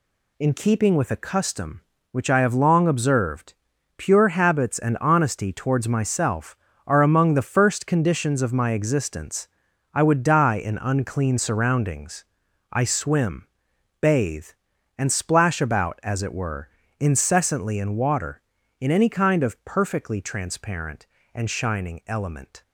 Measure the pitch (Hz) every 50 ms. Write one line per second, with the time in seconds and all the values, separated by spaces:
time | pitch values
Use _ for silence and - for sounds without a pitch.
0 | _ _ _ _ _ _ _ _ 147 147 139 - - 208 220 214 214 202 185 151
1 | 131 - 110 - - - - 190 180 - - - 87 78 73 - _ _ _ _
2 | _ _ - 127 - - 135 131 127 120 117 127 139 151 165 170 175 170 143 120
3 | 117 135 139 120 98 80 73 - _ - _ _ _ _ _ _ _ _ _ -
4 | - - 190 202 220 208 160 185 180 175 160 147 127 110 - - - 117 117 -
5 | - 147 165 170 160 120 - - 104 95 92 - - 131 131 123 113 113 120 110
6 | 107 - - - 170 131 92 80 - - - _ _ _ _ _ _ - 139 143
7 | 147 147 156 160 165 165 151 139 120 - - 190 202 208 - - - - 180 170
8 | 151 170 170 - - 151 147 131 131 117 123 127 123 117 113 107 104 107 135 147
9 | - - - 82 78 82 - - - _ _ _ _ _ _ _ _ _ _ 143
10 | 151 156 151 135 120 151 156 156 147 123 110 87 - 110 107 - - 127 135 139
11 | 127 - - 143 139 131 127 120 - - 110 107 117 123 127 127 107 92 78 73
12 | 73 76 - - _ _ _ _ _ _ _ _ _ _ - 120 127 - - -
13 | - 143 151 147 127 95 73 65 - _ _ _ _ _ _ _ _ _ _ _
14 | - 151 156 135 104 85 78 76 76 - _ _ _ _ _ _ _ _ _ -
15 | 135 139 - - - - 160 165 170 175 151 - 151 117 117 101 90 85 - _
16 | - 101 104 92 98 85 62 92 90 82 76 71 71 _ _ _ _ _ _ _
17 | 135 147 139 - - - 180 180 170 - 156 127 90 107 107 101 98 101 104 110
18 | 123 143 147 131 87 71 71 _ _ _ _ _ _ _ _ _ 127 135 156 196
19 | 226 226 - 185 196 190 190 170 139 117 - _ _ - - 190 196 - - 156
20 | _ - 110 101 - - - 104 92 90 - - - 107 98 85 80 78 73 -
21 | - _ _ _ _ _ _ 120 117 107 - - - 117 107 98 92 87 85 80
22 | _ - 110 110 98 90 80 69 67 _ - - _ _